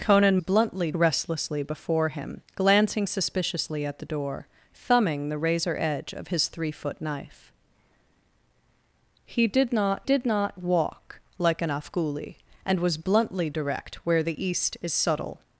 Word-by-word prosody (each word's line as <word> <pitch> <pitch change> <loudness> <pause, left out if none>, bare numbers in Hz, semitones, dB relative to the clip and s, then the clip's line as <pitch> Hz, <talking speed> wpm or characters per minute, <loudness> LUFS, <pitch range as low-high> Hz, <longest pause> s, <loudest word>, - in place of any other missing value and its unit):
Conan 200 -2 +6
bluntly 190 -2 +1
restlessly 160 -2 +1
before 160 +2 -1
him, 145 -2 -9
glancing 205 +2 +4
suspiciously 175 -5 -1
at 145 0 -6
the - - -10
door, 145 -3 -5 0.3
thumbing 165 - +2
the 150 - -3
razor 165 +2 0
edge 150 -4 -2
of - - -11
his 170 -5 +2
three 165 -2 -4
foot 145 -1 -7
knife. 150 -2 -8 1.7
He 235 -2 +2
did 265 +3 +2
not 200 -3 0
did 270 -2 +1
not 205 -4 0
walk 180 -2 -1 0.2
like 170 -2 +2
an 165 - 0
Afghuli, 150 +1 -4 0.3
and 190 -1 +2
was 175 -2 +1
bluntly 190 -1 +1
direct 145 -2 -4
where 165 -1 +3
the 165 +1 -4
East 180 -2 0
is 170 -2 -3
subtle. - - 0
170 Hz, 140 wpm, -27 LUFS, 155-195 Hz, 1.7 s, Conan